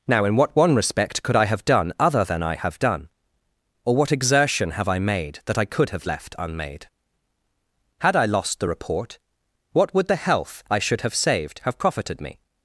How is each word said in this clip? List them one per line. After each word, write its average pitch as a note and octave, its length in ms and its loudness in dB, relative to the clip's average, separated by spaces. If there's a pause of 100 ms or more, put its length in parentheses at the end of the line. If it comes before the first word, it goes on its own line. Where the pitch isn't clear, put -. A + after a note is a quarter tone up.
Now A2+ 180 4
in G#2 100 2
what C#3 200 2
one D#3 200 6
respect - 480 -2
could A#2+ 120 0
I G#2+ 100 4
have G#2 200 -4
done F#2 340 2
other C#3+ 240 4
than E2 200 -2
I E2 120 -2
have F2 240 -6
done? E2 300 -2 (760)
or A#2+ 120 2
what C#3 160 2
exertion C3+ 600 2
have F#2 160 -4
I F#2 120 0
made F#2+ 460 -4
that G#2+ 120 -2
I A2 80 2
could C3+ 240 0
have F#2 180 -8
left - 320 -8
unmade?... D#2+ 500 -8 (1120)
Had F#3 180 2
I B2+ 80 4
"lost" G#2 340 -2
the F#2+ 100 -2
Report, F2 520 -6 (540)
what F3+ 200 2
would F#3+ 160 2
the G3 80 2
health - 540 -2
I G#2 100 2
should - 220 -2
have A#2 140 -4
saved F2+ 480 -2
have B2+ 140 -4
"profited" - 440 -2
me? - 180 -12 (240)